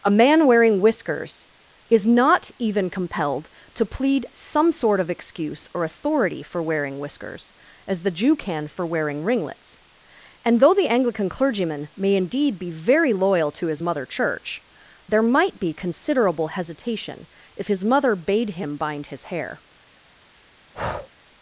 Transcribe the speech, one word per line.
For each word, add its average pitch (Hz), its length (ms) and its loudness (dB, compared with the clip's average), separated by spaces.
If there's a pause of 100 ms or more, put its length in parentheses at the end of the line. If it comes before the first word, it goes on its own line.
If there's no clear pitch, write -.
A 202 80 2
man 277 360 6
wearing 226 340 6
whiskers - 640 0 (420)
is 214 200 4
not 240 500 4
even 202 320 -2
compelled 156 600 -4 (240)
to 226 100 2
plead 269 480 0
some 311 380 2
sort 214 280 2
of 170 120 -2
excuse - 640 -6
or 175 80 -2
authority 175 580 -2
for 170 220 -6
wearing 147 340 -2
whiskers, 139 560 -10 (340)
as 185 140 -4
the 190 80 -2
Jew 208 260 2
can 156 320 -6
for 175 180 -6
wearing 151 380 -4
ringlets; 196 560 -4 (640)
and 240 160 4
though 285 140 8
the 381 140 2
Anglican 240 420 0
clergyman 170 680 -2
may 196 200 0
indeed 214 420 0
be 175 140 -8
very 233 420 2
loyal 185 380 2
to - 160 -4
his 160 160 -4
mother 160 240 -4
church, - 580 -6 (460)
there 214 140 4
might 277 360 2
be 165 140 -2
considerable 180 760 -2
hesitation 170 760 -8 (300)
if 202 100 -8
his 190 160 -2
mother 247 320 2
bade 202 360 -2
him 151 260 -8
bind 147 300 -6
his - 180 -10
hair. 147 380 -8 (1800)